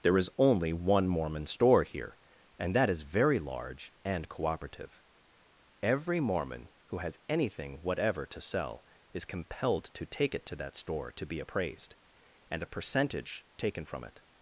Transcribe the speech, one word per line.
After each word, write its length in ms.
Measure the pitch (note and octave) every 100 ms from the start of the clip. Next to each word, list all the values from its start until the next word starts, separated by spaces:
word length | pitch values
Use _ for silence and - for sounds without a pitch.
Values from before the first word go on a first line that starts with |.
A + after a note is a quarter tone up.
There 160 | E2+ F#2
is 140 | F2+ -
only 360 | C3+ G#2+ E2
one 340 | E2+ F2 G2+ F#2
mormon 380 | F2 D#2 D#2
store 380 | D2+ - A#2+ A2
here, 340 | D2 - A1+ - - - _ -
and 180 | F2+
that 140 | G#2+ A#2+
is 140 | E2+
very 360 | C#2+ F#2+ C#3+ B2
large 540 | C#2+ B1+ B1+ C2 - _
and 240 | F#2+ F2+ D#2+
cooperative. 720 | - D#2+ D#2+ - - - - _ _ _ _ _ _ _ _
Every 380 | G#2 C3+ E3 F3
mormon 480 | B2+ F2+ C2+ B1 - _ _
who 120 | F2
has 200 | F2 - -
anything 500 | D#3+ A#2+ - C#2+ C#2+
whatever 420 | F2 F#2 G#2+ E2+ C#2
to 140 | -
sell 440 | - F#2+ C#2 A1+ _ - _
is 120 | F2
compelled 600 | - F#2 D#2+ - C3 F2+
to 200 | - -
take 300 | E2+ - C#3+
it 100 | - -
to 80 |
that 220 | D2 C#2 -
store 340 | - D#2 B1
to 140 | -
be 140 | D#2 D#2+
appraised, 560 | C2+ G2+ E2+ - - - _ _ - _ -
and 140 | D#2+
a 40 | E2+
percentage 760 | G#2 - C3 C#3 C#2 - - - -
taken 280 | A2 -
from 200 | D#2 C#2
it. 180 | A1+ - _ _